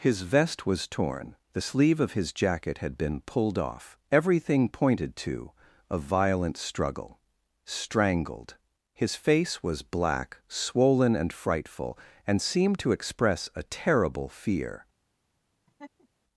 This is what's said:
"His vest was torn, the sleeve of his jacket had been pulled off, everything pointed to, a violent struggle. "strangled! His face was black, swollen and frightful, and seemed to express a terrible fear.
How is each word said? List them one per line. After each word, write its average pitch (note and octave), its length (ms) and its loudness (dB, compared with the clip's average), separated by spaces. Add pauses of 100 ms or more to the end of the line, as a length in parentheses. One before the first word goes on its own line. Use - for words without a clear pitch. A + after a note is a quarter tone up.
"His G#2 220 2
vest C#3 420 0
was F#2+ 220 0
torn, C#2 480 -4 (180)
the - 80 -2
sleeve D3+ 400 2
of B2+ 140 0
his F2 180 -2
jacket F2 480 -2
had C#2 180 -6
been D2+ 260 -2
pulled G#2+ 360 -2
off, A#1+ 400 -6 (140)
everything D#3 560 2
pointed F#2+ 480 0 (100)
to, B1 240 -6 (400)
a F2+ 80 0
violent F#2 580 0
struggle. - 640 -6 (460)
"strangled! E2 920 -2 (380)
His - 220 -2
face D#3 440 2
was D#2 220 -4
black, D#2 540 -2 (100)
swollen B2+ 720 2
and D#2 160 -2
frightful, D2 680 -4 (300)
and B2 160 2
seemed F#3+ 380 2
to C3 100 0
express - 640 0
a F2 160 -8
terrible D2+ 580 0
fear. C2 560 -4 (1500)